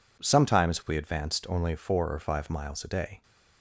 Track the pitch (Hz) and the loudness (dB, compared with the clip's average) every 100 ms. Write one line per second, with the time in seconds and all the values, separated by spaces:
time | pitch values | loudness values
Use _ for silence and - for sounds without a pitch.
0 | _ _ - 143 143 101 85 82 - 78 | _ _ 4 4 6 4 4 0 -2 -4
1 | 76 80 73 - - 90 85 80 - 92 | -2 -4 -4 -6 -2 -2 0 -2 -2 0
2 | 80 73 - 76 - 80 71 71 - 95 | 0 -4 -2 -4 -2 -6 -6 -10 -6 -6
3 | - - _ _ _ _ | -6 -12 _ _ _ _